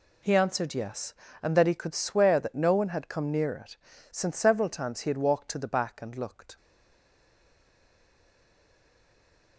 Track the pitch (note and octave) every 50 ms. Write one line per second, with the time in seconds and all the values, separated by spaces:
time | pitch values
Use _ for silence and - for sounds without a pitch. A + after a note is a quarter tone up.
0 | _ _ _ _ _ G3+ G3 F#3+ F#3+ F#3 - - F3+ D#3 - C3 G#2+ G2+ - -
1 | - - _ _ - - - - - D#3+ D#3+ F3 E3+ E3+ E3+ - - E3 - -
2 | - - - G3+ G3+ G3 E3+ C#3+ A#2+ - - C3+ D#3+ E3+ F#3 G3+ G#3 F#3+ F3 D#3+
3 | - _ - E3 D3 D3 D3+ D3+ D#3 C#3+ G#2+ - - - - _ _ - - -
4 | - _ - - - F3 - - - A3 A3+ G#3+ A3 F3+ - - C#3 B2 A#2 -
5 | - D#3 C#3 C3+ C#3 C#3+ D3 C#3 - - - C#3+ C3 A2+ - B2+ A#2+ A2+ _ -
6 | A#2+ A2+ A#2+ B2+ B2 A#2+ - - - - - _ _ _ _ _ _ _ _ _
7 | _ _ _ _ _ _ _ _ _ _ _ _ _ _ _ _ _ _ _ _
8 | _ _ _ _ _ _ _ _ _ _ _ _ _ _ _ _ _ _ _ _
9 | _ _ _ _ _ _ _ _ _ _ _